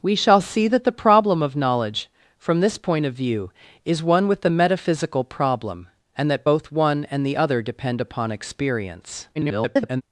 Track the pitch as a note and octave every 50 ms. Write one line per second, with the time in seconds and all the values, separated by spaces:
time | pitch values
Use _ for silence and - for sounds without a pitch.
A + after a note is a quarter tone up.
0 | - F#3 G#3 G3 - A#3 G3 G3+ F#3 - - A3+ G#3+ A3 A#3+ B3 B3 B3 A#3+ -
1 | - A3+ G#3 A3 G#3 G#3 F3+ D#3+ D3+ C#3+ C3 D3 C#3 B2+ B2 A#2+ A2+ G#2+ G#2+ -
2 | - _ _ _ _ _ _ _ - - E3 E3+ F3+ G#3+ - - - - E3 D#3
3 | D3+ C#3 B2 B2+ C3 B2 A2+ G#2 F#2+ F#2 _ _ - - - _ _ D3 E3 D#3
4 | E3 E3 E3+ F3+ G3+ G3+ G3+ - - F3 E3 E3+ F3 F3+ F#3+ F3+ - - E3 D3+
5 | E3 - - C3+ B2+ _ - - C#3+ C3+ B2+ A2+ - G#2 F2+ F2 F2 _ _ _
6 | _ _ _ - C#3+ D3+ C#3+ B2+ _ D3+ D3 D#3 D3+ - D3 D#3 D#3 D3+ D3 D3
7 | D3 - C#3 C#3 C#3 C#3 C#3 C#3 D#3+ D3 C3+ A#2+ A2 B2 A#2+ - - C3 B2 A#2+
8 | B2 - - B2+ A#2 A2+ G#2+ G#2 - - - - C#3+ C#3 B2 A2+ G2+ F#2 E2+ F#2
9 | _ - - - - _ _ D#3 D#3 D3 - G#3 A3 - - C#4 A3+ - B2+ C3
10 | - _